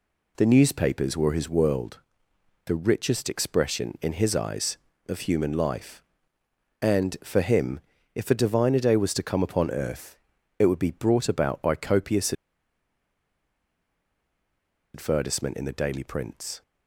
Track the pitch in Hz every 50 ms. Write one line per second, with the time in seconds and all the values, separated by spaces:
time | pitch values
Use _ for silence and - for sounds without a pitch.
0 | _ _ _ _ _ _ _ - 107 113 120 131 139 135 - - 87 69 - -
1 | 69 67 69 80 76 76 76 82 73 76 80 82 80 76 69 65 60 53 - -
2 | _ _ _ _ _ _ _ _ _ _ _ _ _ - 87 82 85 110 117 -
3 | - - 123 - - - - - - - - 87 76 71 - - 60 58 - -
4 | - 80 78 82 110 107 101 71 53 53 52 53 - - - _ _ _ _ _
5 | _ - 90 - - - 87 78 76 73 73 82 82 73 62 - - - - -
6 | _ _ _ _ _ _ _ _ _ _ _ _ _ _ _ _ - 110 104 95
7 | 95 95 - - - - - 104 87 101 120 92 67 64 65 - _ _ _ _
8 | _ _ _ - 113 - 131 - 123 104 107 117 117 127 131 135 120 120 113 110
9 | 101 95 - - 92 - - 95 92 - - 92 85 73 55 71 67 60 62 -
10 | - - - _ _ _ _ _ _ _ _ _ 107 90 90 85 98 85 80 _
11 | - 113 117 120 - - 95 - 76 69 - - - 80 78 - - - 101 98
12 | - - 107 101 - - - _ _ _ _ _ _ _ _ _ _ _ _ _
13 | _ _ _ _ _ _ _ _ _ _ _ _ _ _ _ _ _ _ _ _
14 | _ _ _ _ _ _ _ _ _ _ _ _ _ _ _ _ _ _ - -
15 | - - 78 76 71 69 - - - 69 - - 69 69 67 - 73 71 67 67
16 | 67 - - 73 62 50 - _ - - - - _ _ _ _ _